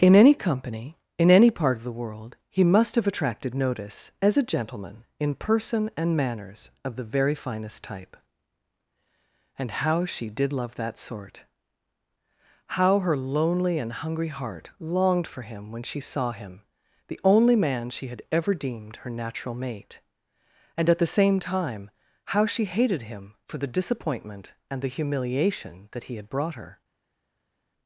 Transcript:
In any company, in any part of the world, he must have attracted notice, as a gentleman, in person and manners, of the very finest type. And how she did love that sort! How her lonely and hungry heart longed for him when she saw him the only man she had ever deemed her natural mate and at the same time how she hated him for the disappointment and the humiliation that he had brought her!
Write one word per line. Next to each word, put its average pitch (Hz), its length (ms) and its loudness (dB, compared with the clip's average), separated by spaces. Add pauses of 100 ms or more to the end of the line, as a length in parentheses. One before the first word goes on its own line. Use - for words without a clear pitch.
In 185 140 10
any 240 180 10
company, 135 640 -4 (200)
in 170 120 6
any 214 220 10
part 139 260 2
of 113 60 -14
the 117 160 -6
world, 110 380 -10 (120)
he 190 140 2
must 196 320 6
have 220 100 2
attracted 131 480 -2
notice, 127 600 -4 (100)
as 202 140 4
a 269 120 2
gentleman, 110 540 -6 (160)
in 147 160 -2
person 214 640 -2
and 165 180 0
manners, 113 560 -4 (140)
of 123 100 -4
the 120 80 -6
very 135 320 0
finest 110 480 -8
type. 95 320 -12 (1400)
And 127 260 -6
how 165 220 0
she 117 240 -8
did 135 240 -2
love 123 240 -6
that 117 200 -6
sort! - 460 -12 (1300)
How 190 240 4
her 175 160 0
lonely 165 600 0
and 120 140 -4
hungry 160 380 -4
heart 123 500 -10
longed 180 480 0
for - 140 -12
him 104 320 -10
when 117 100 -8
she - 160 -6
saw 127 320 -4
him 101 300 -12 (480)
the - 160 -8
only 226 320 6
man 131 320 0
she - 180 -8
had 120 240 -10
ever 165 240 0
deemed 117 420 -6
her - 140 -10
natural 117 440 -6
mate 120 440 -8 (800)
and 165 120 2
at 170 100 4
the - 160 0
same 196 240 4
time 135 500 -4 (380)
how 208 180 2
she 214 200 -2
hated 180 440 -2
him 101 260 -12 (120)
for - 100 -10
the 127 160 -6
disappointment 113 800 -4 (160)
and 131 140 -4
the 131 120 -4
humiliation 131 960 -2
that 120 140 -10
he 127 100 -8
had 104 140 -10
brought 147 260 -4
her! 98 240 -14 (1080)